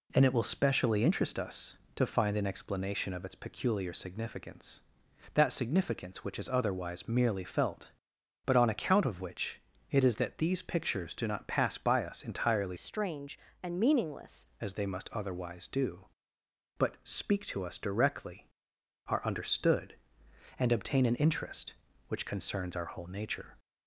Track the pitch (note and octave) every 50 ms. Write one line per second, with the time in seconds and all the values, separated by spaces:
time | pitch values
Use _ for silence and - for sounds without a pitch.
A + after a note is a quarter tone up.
0 | _ _ - C3+ C3+ C3 B2 D#3 C#3 - - - C#3+ C#3 C3 - - A#2 A2 G#2
1 | A2 D3 F#3+ - - - - - F#2 - - - - - - - - _ - -
2 | C3 - - B2 A2 G#2 G2+ G#2 G2+ G2 - - - - G2+ F#2+ G2 G2 G2+ -
3 | - F#2+ F#2 F2+ G2 F#2+ - _ - - - - - B2 A2 G2+ F#2 F2 E2+ -
4 | - F#2 F#2 G#2 A2+ A2 - F#2+ - F2 - - - - - - _ _ _ _
5 | _ _ _ _ - - - D3+ D3+ B2+ - - B2 A2+ C#3+ F#3+ F#3 - A#2 -
6 | - F2+ F#2 - - G2+ - - G2 - B2+ B2+ A#2 G#2 F#2+ F#2 F2+ F2 F2 -
7 | - - A#2 B2 B2 A#2+ G2+ F#2+ F2 - - D3 C3+ G2+ E2+ - - - _ _
8 | _ _ _ _ _ _ _ _ _ - B2+ B2 A#2+ A2+ G#2 - - - F#3 G#3
9 | F3+ B2+ F#2 F2 F#2+ F2 - - - - - - _ _ _ _ _ _ - C#3
10 | C3 B2+ A2 - B2 - - - D#3 E3+ F#3 - - - - E3 - - - G2+
11 | E2+ D#2+ - - A#2 G#2+ G#2+ - - - - - B2+ A2+ - - - A#2+ B2+ B2+
12 | F2+ E2 - - - A#2 G2+ - - A#2 A2+ G#2 G2 F#2 F2+ - - - - G#3+
13 | G#3 F#3 D#3+ C#3+ C#3+ C#3+ - _ - - _ _ - F3 F3 F3+ G#3+ C#4 D#4 C4
14 | F3+ D#3 D#3 - - - - - - _ _ _ A#2 G2+ F#2+ - G2+ G2 F#2+ F#2
15 | - - - A2 G2 G2 F2+ F2+ F2+ F2 F2+ F2+ - - - C#3 C#3 G2 E2+ F#2+
16 | F#2 _ _ _ _ _ _ _ _ _ _ _ _ _ _ _ C3 - - _
17 | _ - - - - - G#3 G3+ - - - G2 F#2 F2 - - - G2+ G2 G#2+
18 | B2+ C#3 - - - F2+ F2+ - - _ _ _ _ _ _ _ _ _ _ _
19 | _ - A2+ - - A#2 G2+ - - - - - - E3+ C#3+ F#2 F2 - - -
20 | _ _ _ _ - - - - - - - - C3 A#2 A#2 A2 - - - C3+
21 | B2+ A#2 A#2+ - - D#3+ - - - - - - - - - _ _ _ _ _
22 | _ _ A2 - - - G#2 G2 - - - G2 F#2 F2+ F2 F2 E2+ - - -
23 | F2 F2 F#2 G2+ A2 - - - - - - - _ _ _ _ _